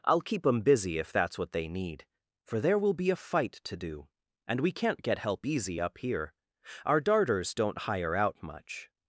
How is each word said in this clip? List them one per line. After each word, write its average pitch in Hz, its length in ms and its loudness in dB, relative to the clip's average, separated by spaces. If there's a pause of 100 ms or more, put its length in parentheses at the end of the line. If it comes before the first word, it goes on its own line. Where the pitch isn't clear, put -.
"I'll 165 180 4
keep - 240 -4
'em 123 160 4
busy 95 380 4
if 78 120 -6
that's 92 260 0
what 87 140 -4
they 82 160 -2
need, 85 380 -6 (400)
for 113 140 -4
there 180 200 2
will 202 140 2
be 180 160 0
a 185 60 2
fight 151 380 -2 (100)
to - 140 -8
do, 78 320 -8 (380)
and 123 120 -2
we 160 120 2
can't - 300 -2
get 110 180 0
help 101 260 -4
easy 95 360 -2
up 87 180 -4
here. 90 360 -4 (520)
Our 151 140 4
darters 139 540 2
don't 107 260 0
hire 90 360 -2
out 101 260 0
much. - 480 -14 (180)